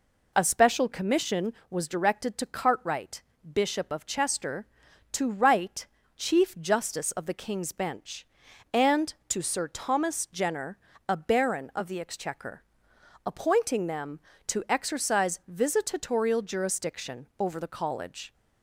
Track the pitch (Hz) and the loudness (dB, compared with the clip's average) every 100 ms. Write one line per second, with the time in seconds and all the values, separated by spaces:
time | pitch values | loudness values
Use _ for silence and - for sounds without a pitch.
0 | _ _ _ - 180 - 233 - 247 - | _ _ _ 0 0 6 6 6 -2 0
1 | 190 294 - 190 180 - _ 180 156 180 | 0 0 0 0 -2 -6 _ -6 -2 2
2 | 190 208 247 - 262 - 254 240 170 143 | 2 2 -4 -4 -8 2 2 2 0 -4
3 | - - _ _ 165 175 202 - - 156 | -6 -16 _ _ -2 0 0 -2 -4 -6
4 | - - 277 - 151 151 - _ _ _ | -4 0 0 0 -4 -6 -10 _ _ _
5 | _ - 262 196 254 226 180 - - _ | _ -2 -2 4 6 6 2 -10 -14 _
6 | _ _ - 330 370 175 160 214 - 160 | _ _ 2 4 4 0 0 0 0 -4
7 | - - 165 180 - 196 170 - 185 117 | -4 -4 -6 -6 -4 -4 -4 -4 -4 -4
8 | - - - _ - - _ 233 262 294 | -10 -16 -16 _ -20 -20 _ 4 6 4
9 | 311 - _ 196 160 - 160 - - 269 | 0 -8 _ -4 -2 -2 -4 -6 0 2
10 | 330 - - 175 180 156 135 202 _ - | 2 -2 -8 -2 -2 -2 -6 -10 _ -12
11 | - 180 156 226 262 160 135 - 180 185 | -4 -4 2 2 4 0 -4 -6 -6 -6
12 | 165 - 160 139 127 - _ _ _ _ | -8 -8 -8 -6 -10 -12 _ _ _ _
13 | - - - - 320 427 466 233 175 156 | -20 -10 -10 -2 2 2 2 -2 -2 -4
14 | 143 151 _ _ - 214 - 262 - 294 | -6 -12 _ _ -4 -4 0 0 0 -4
15 | - 214 185 - - 180 277 427 - 370 | 0 2 2 -2 -10 -2 2 2 0 -6
16 | - 233 226 226 202 190 190 - 170 - | -2 0 2 0 0 -2 -2 -2 -4 -8
17 | - 123 143 _ 190 160 170 - 156 120 | -10 -12 -14 _ -4 -2 -8 -4 -4 -4
18 | 87 - - _ _ _ | -8 -12 -18 _ _ _